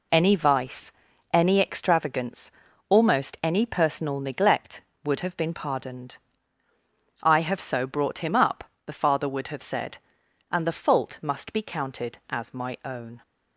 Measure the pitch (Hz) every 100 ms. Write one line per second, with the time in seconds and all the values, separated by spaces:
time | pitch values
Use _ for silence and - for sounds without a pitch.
0 | _ 165 180 196 151 135 127 - - _
1 | _ _ _ 170 170 196 202 - - 165
2 | 143 131 123 - - _ _ _ _ 208
3 | 226 139 139 - 165 180 233 - 160 -
4 | 151 139 139 123 202 151 _ - _ _
5 | 147 139 180 - 165 165 151 131 131 127
6 | 127 - _ _ _ _ _ _ _ _
7 | _ _ 160 156 165 190 - 131 131 147
8 | 143 - 156 220 185 - - _ - -
9 | 151 139 143 135 131 143 - 123 123 -
10 | _ _ _ _ _ 175 165 - - 190
11 | 113 - 151 139 - 220 214 165 135 -
12 | 120 - - 127 113 127 123 131 139 127
13 | 117 120 _ _ _